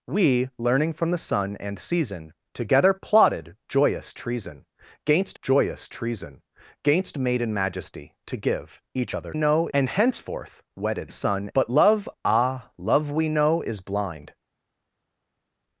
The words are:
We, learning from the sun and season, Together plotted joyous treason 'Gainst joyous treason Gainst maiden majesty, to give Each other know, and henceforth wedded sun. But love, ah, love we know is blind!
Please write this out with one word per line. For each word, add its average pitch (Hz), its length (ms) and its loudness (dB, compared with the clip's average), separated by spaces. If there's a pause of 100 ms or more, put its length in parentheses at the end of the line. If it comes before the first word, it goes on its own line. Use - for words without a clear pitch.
We, 127 500 2
learning 135 360 2
from 170 180 0
the 175 80 0
sun 101 380 -2
and 101 200 -8
season, 98 560 -4 (220)
Together 131 360 4
plotted 160 640 2 (140)
joyous 123 440 0
treason 98 520 -8 (400)
'Gainst 175 380 0
joyous 98 460 0
treason 92 540 -8 (420)
Gainst 160 360 0
maiden 123 360 0
majesty, 90 720 -4
to - 100 -6
give 95 460 -4 (120)
Each 120 220 -4
other 85 220 -6
know, 156 380 2
and 139 160 2
henceforth - 720 -2 (140)
wedded 98 340 -4
sun. 101 420 -2
But 131 160 2
love, 190 360 4 (160)
ah, 123 540 0
love 135 340 0
we 156 200 0
know 156 320 2
is 104 180 -4
blind! 92 540 -4 (1500)